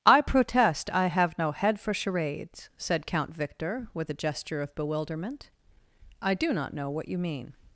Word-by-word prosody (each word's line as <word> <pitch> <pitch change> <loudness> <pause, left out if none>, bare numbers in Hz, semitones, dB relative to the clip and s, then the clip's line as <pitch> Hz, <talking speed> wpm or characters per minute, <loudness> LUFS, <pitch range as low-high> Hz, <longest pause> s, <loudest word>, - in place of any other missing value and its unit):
"I 285 - +12
protest 250 - +4
I 185 0 +4
have 175 -1 +3
no 160 -3 +1
head 205 +7 +2
for 215 0 -2
charades," 170 -6 -3
said 165 -3 -1
Count 155 -2 -2
Victor, 165 - -4
with 160 -2 -5
a 150 - -3
gesture 155 0 -3
of 145 0 -6
bewilderment. 155 - -4 0.7
"I 195 - +3
do 310 - +1
not - - -3
know 140 -2 -4
what 155 +3 -5
you - - -4
mean." 160 -8 -4
165 Hz, 180 wpm, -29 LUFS, 150-195 Hz, 0.7 s, I